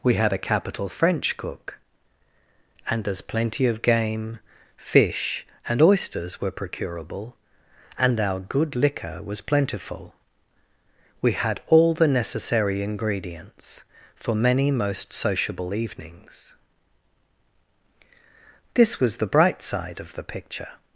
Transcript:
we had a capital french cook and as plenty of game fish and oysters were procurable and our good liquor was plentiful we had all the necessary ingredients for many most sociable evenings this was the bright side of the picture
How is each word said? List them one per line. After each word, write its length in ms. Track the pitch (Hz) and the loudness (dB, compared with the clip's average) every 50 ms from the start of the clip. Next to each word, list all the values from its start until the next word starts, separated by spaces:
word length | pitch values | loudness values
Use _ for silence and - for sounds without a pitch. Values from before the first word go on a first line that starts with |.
| - | 4
we 120 | 123 110 | 4 4
had 180 | 92 110 107 101 | 4 2 2 0
a 60 | 95 | -2
capital 500 | - - 107 98 - 98 - - 101 92 | 0 0 -2 0 -2 -4 -6 -6 -8 -8
french 480 | - - 160 180 180 147 - - - | 0 2 2 2 2 0 -2 -4 -6
cook 400 | - - 85 71 - _ - - _ _ _ _ _ _ _ _ _ _ _ _ _ _ _ _ _ _ _ _ _ _ - | -4 -8 -8 -8 -8 _ -16 -16 _ _ _ _ _ _ _ _ _ _ _ _ _ _ _ _ _ _ _ _ _ _ -4
and 180 | 117 113 104 | -4 -2 -2
as 140 | 104 95 - | -2 -4 -4
plenty 460 | - - - 113 117 113 - - 131 | -8 -4 -2 -2 -2 -2 0 0 0
of 160 | 120 113 110 - | 0 0 2 2
game 560 | - 117 113 113 107 110 110 110 113 117 - _ _ _ _ _ _ _ | 4 4 4 2 -2 -4 -4 -6 -8 -10 -12 _ _ _ _ _ _ _
fish 720 | _ - - - 143 110 85 - - - - - - - _ _ _ _ - | _ -16 4 6 6 6 6 0 -6 -6 -6 -6 -8 -12 _ _ _ _ -4
and 100 | 120 120 | 4 6
oysters 640 | 151 185 202 185 - - - 95 85 90 - - | 6 6 6 4 0 -6 -6 -6 -6 -6 -6 -4
were 100 | 101 95 | -4 -4
procurable 840 | - - 98 87 - - 104 87 85 85 78 82 92 95 107 127 - _ _ _ _ _ _ _ _ - - - - - | -4 -4 -8 -8 -6 -6 -6 -4 -4 -8 -8 -8 -8 -8 -8 -10 -14 _ _ _ _ _ _ _ _ -20 -20 -20 -4 0
and 200 | 127 127 123 110 | 0 0 2 2
our 200 | 104 98 95 95 | 0 0 0 -2
good 360 | 92 - - 139 160 151 123 | -4 -2 0 0 0 0 0
liquor 460 | 123 131 143 - - - - - 85 87 | 0 0 0 0 -4 -10 -10 -8 -8 -6
was 180 | 92 107 - | -6 -8 -8
plentiful 760 | - - 147 147 143 - - 98 - - 85 82 87 90 _ _ _ _ _ _ _ _ _ _ _ _ _ _ _ _ _ _ _ _ _ _ | -2 0 2 2 2 0 -4 -8 -8 -10 -12 -12 -12 -18 _ _ _ _ _ _ _ _ _ _ _ _ _ _ _ _ _ _ _ _ _ _
we 120 | - 123 107 | 0 0 0
had 260 | - - 113 107 - - | 0 -2 -2 -4 -4 2
all 260 | - 160 160 165 165 160 | 6 6 6 6 6 4
the 140 | - 165 | 4 2
necessary 760 | 151 135 123 117 - - 113 - - 120 113 104 101 98 98 | 4 4 2 0 0 -2 -2 -2 0 2 2 2 2 0 0
ingredients 1000 | 101 104 107 101 113 107 101 98 90 90 85 82 87 101 _ - - - - - - _ _ - - _ _ | -2 -4 -4 -2 -2 -2 -2 -2 -4 -8 -10 -10 -14 -16 _ -18 -16 -16 -16 -16 -18 _ _ -20 -20 _ _
for 180 | - - - 110 | -6 -4 -2 0
many 380 | 107 117 123 127 135 139 143 | 2 2 2 2 2 2 2
most 420 | 139 123 104 101 101 - - _ - | 0 0 -2 -2 -4 -6 -6 _ -2
sociable 580 | - - 107 98 - - - 92 90 90 90 98 | 0 0 0 0 0 -4 -4 -6 -6 -6 -4 -4
evenings 800 | 110 117 110 - - 82 82 82 85 - - - - - - - _ _ _ _ _ _ _ _ _ _ _ _ _ _ _ _ _ _ _ _ _ _ _ _ _ _ _ _ _ _ _ _ _ _ _ _ - - - - _ _ _ _ | -4 -4 -6 -8 -12 -14 -16 -16 -20 -20 -18 -16 -14 -14 -16 -16 _ _ _ _ _ _ _ _ _ _ _ _ _ _ _ _ _ _ _ _ _ _ _ _ _ _ _ _ _ _ _ _ _ _ _ _ -20 -20 -20 -20 _ _ _ _
this 280 | - 233 208 - - | 6 6 6 6 2
was 160 | 135 113 - | 2 0 2
the 100 | - 107 | 0 -2
bright 340 | 101 - 151 170 160 - - | 2 4 4 4 4 2 0
side 380 | - - - 92 85 85 85 - | -2 -2 -2 -2 -6 -8 -10 -12
of 140 | 90 82 - | -12 -10 -10
the 100 | - 82 | -12 -10
picture 460 | - - 98 - _ - - - - - _ _ _ _ | -8 -10 -10 -10 _ -12 -12 -12 -12 -14 _ _ _ _